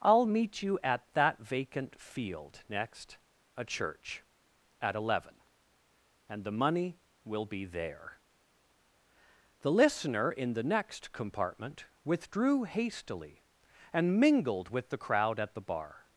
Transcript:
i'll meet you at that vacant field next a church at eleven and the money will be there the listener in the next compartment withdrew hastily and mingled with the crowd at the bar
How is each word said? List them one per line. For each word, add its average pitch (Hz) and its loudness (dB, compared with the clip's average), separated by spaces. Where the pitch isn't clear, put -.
i'll 226 8
meet 220 0
you 196 0
at - -2
that 151 4
vacant 131 -6
field 82 -8
next - -6
a 123 -6
church - -6
at 101 0
eleven 107 -2
and 104 -10
the 104 -4
money 165 0
will 107 -4
be 98 -8
there 82 -8
the 139 0
listener 160 4
in 123 -2
the 113 0
next - -4
compartment 104 -6
withdrew 233 0
hastily 117 -6
and 175 4
mingled 147 4
with 120 -4
the - -4
crowd 110 2
at 107 -4
the 110 -6
bar 78 -8